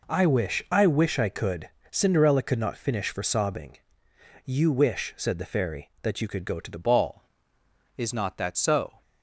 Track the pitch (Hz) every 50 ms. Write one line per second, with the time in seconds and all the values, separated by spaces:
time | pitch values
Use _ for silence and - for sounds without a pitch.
0 | _ - 139 180 190 165 135 123 104 - - - - _ 190 196 208 180 143 147
1 | 165 156 - - 113 98 - - 110 98 90 85 - - _ _ _ - - -
2 | - 190 185 160 151 151 143 135 - - - 117 113 98 - - - - 120 104
3 | 95 - - - 101 - - 113 104 101 90 85 76 64 - _ _ _ _ _
4 | _ _ _ _ - - - - _ - 127 139 160 165 139 123 143 123 104 -
5 | - - - - - 117 92 82 85 - - 107 95 82 78 71 - _ _ _
6 | - 113 101 - 117 101 - 98 87 - 95 85 - - - 85 87 117 123 117
7 | 90 - - - _ _ _ _ _ _ _ _ _ _ _ _ _ _ _ -
8 | 120 107 120 117 101 95 _ - 95 90 - - - - 151 139 - - _ _
9 | _ _ _ _